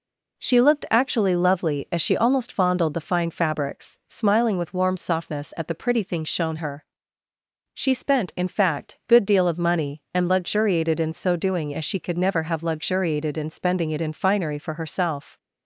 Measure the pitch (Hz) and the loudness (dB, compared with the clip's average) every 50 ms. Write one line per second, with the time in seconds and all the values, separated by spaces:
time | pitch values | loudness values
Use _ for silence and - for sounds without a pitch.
0 | _ _ _ _ _ _ _ _ - - 247 240 247 285 302 - - - - 233 | _ _ _ _ _ _ _ _ -2 2 4 6 6 6 4 2 0 0 0 0
1 | 269 - - 240 202 190 180 175 175 180 190 175 - 160 147 143 - _ - 165 | 0 0 0 0 2 2 2 4 4 2 2 2 0 0 0 -2 -2 _ -2 -2
2 | - - 190 - 214 247 269 262 233 - - - 185 180 180 175 170 160 147 165 | 0 0 2 2 2 2 2 0 -2 -4 -2 0 2 2 2 2 0 0 0 -4
3 | - - 180 175 170 170 - - 170 156 156 156 143 139 - _ - - - _ | -4 -2 -2 0 0 -2 -2 -2 -2 -2 0 -2 -2 -4 -4 _ -14 -16 -16 _
4 | _ _ - - - 202 202 226 240 233 202 180 175 - - 180 185 185 185 185 | _ _ -8 0 2 2 4 4 2 2 0 0 -2 -2 -2 0 0 0 0 -2
5 | - - 170 160 - _ 156 143 147 - - - 160 - 165 - - 240 240 240 | -2 -2 -2 -2 -2 _ -6 -6 -6 -8 -8 -8 -6 -6 -6 -4 -2 0 0 0
6 | 190 _ 185 160 160 - - - 170 160 160 160 170 147 143 147 _ _ _ _ | 0 _ -4 -4 -4 -4 -2 -2 -2 -2 -2 -4 -6 -6 -8 -8 _ _ _ _
7 | _ _ _ _ _ _ _ _ _ _ _ _ _ _ _ - - 262 262 - | _ _ _ _ _ _ _ _ _ _ _ _ _ _ _ -4 0 0 0 0
8 | - - 277 254 208 - _ - 180 180 - - 196 170 151 143 - - - _ | 2 2 2 2 2 -2 _ -4 -4 -2 2 0 0 2 0 -4 -8 -14 -20 _
9 | _ - 233 240 202 196 208 190 180 180 160 170 170 170 175 170 147 143 143 156 | _ 4 4 4 6 4 4 4 4 2 0 0 0 0 0 0 -2 -4 -6 -10
10 | _ _ - 180 180 170 185 190 170 - - 208 220 214 180 165 160 160 160 156 | _ _ -2 0 2 2 0 0 0 -2 -2 0 2 2 2 2 2 0 0 0
11 | 160 156 156 - - 190 180 170 196 190 190 170 151 147 143 160 156 - - 170 | 0 -2 -4 -2 0 0 0 0 0 -2 -2 -2 -4 -4 -4 -4 -4 -2 -4 -4
12 | - - 170 170 180 190 185 165 160 156 165 151 160 165 160 156 - - 185 190 | -4 -2 -2 0 0 0 0 -2 -2 -2 -4 -2 -2 -4 -4 -2 -4 -2 -2 0
13 | 190 165 151 151 147 151 147 160 151 160 - - - 180 180 175 165 156 156 147 | 0 0 0 0 -2 -2 -2 -2 -6 -6 -8 -2 -2 0 0 0 0 -2 -2 -2
14 | 160 156 156 - - 190 208 202 180 151 147 147 - - 156 151 160 - - - | -4 -4 -4 -2 0 0 0 0 -2 -4 -4 -6 -6 -8 -6 -6 -6 -6 -2 -2
15 | 180 170 151 139 - - - _ _ _ _ _ _ | -2 -2 -2 -4 -8 -14 -20 _ _ _ _ _ _